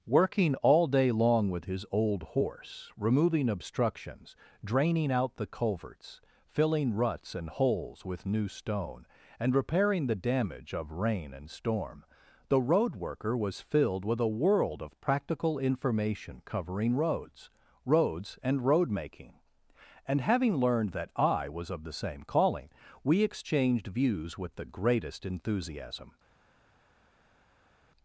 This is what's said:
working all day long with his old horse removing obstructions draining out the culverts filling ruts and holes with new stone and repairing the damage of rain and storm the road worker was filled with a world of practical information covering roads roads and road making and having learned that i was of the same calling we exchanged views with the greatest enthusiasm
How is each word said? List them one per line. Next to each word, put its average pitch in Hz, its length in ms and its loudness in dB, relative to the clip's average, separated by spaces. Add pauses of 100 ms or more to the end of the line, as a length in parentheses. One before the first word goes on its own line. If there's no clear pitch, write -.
working 165 480 4
all 156 320 6
day 131 240 4
long 113 400 4
with 87 140 -4
his 95 260 -4
old 104 320 0
horse - 760 -6
removing 143 500 2
obstructions - 880 -4 (280)
draining 147 480 2
out 127 240 0
the - 100 -4
culverts - 760 -6 (260)
filling 151 480 2
ruts 107 400 -2
and 85 120 -4
holes 90 560 -2
with 92 220 -6
new 104 220 0
stone 82 580 -6 (340)
and 123 140 0
repairing 170 540 0
the 113 80 0
damage 95 580 -2
of 80 180 -6
rain 85 440 -2
and 73 160 -14
storm 101 520 -4 (460)
the 135 100 4
road 165 360 2
worker 92 420 -4
was 101 240 -2
filled 101 420 2
with 113 160 0
a 120 80 2
world 110 540 0
of 76 200 -12
practical 147 580 -2
information 110 840 -2
covering 101 500 -2
roads 147 560 -4 (340)
roads 123 560 0
and 131 200 0
road 147 280 2
making 76 440 -6 (720)
and 139 160 0
having 226 340 2
learned 120 360 2
that 87 220 -6
i 113 360 0
was 85 200 -6
of 82 140 -6
the 80 80 -8
same 73 320 -6
calling 80 460 0 (340)
we 175 180 4
exchanged 131 680 2
views 104 500 0
with 90 180 -8
the 82 80 -8
greatest 92 600 -2
enthusiasm 82 880 -6 (1900)